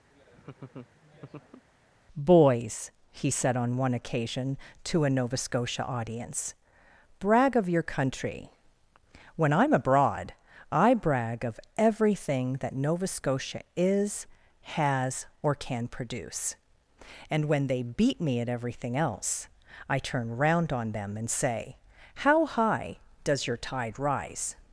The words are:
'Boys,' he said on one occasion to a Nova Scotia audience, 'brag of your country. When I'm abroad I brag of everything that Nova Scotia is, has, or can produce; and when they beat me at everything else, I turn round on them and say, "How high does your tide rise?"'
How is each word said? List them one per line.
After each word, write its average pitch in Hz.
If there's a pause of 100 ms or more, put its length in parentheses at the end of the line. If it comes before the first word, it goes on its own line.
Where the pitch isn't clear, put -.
(2250)
'Boys,' 143 (220)
he -
said 127
on 123
one 131
occasion 127 (280)
to 156
a 139
Nova 131
Scotia -
audience, 117 (640)
'brag 233
of 196
your 170
country. - (840)
When 151
I'm 226
abroad 127 (380)
I 190
brag 123
of 117 (200)
everything 190
that 127
Nova 160
Scotia - (140)
is, 196 (340)
has, 135 (160)
or 147
can 120
produce; - (720)
and 151
when 143
they 127
beat 156
me 135
at 120
everything 120
else, - (380)
I 135
turn 117
round 156
on 113
them 101
and 113
say, - (480)
"How 302
high 143 (220)
does 143
your 120
tide 120
rise?"' 135 (180)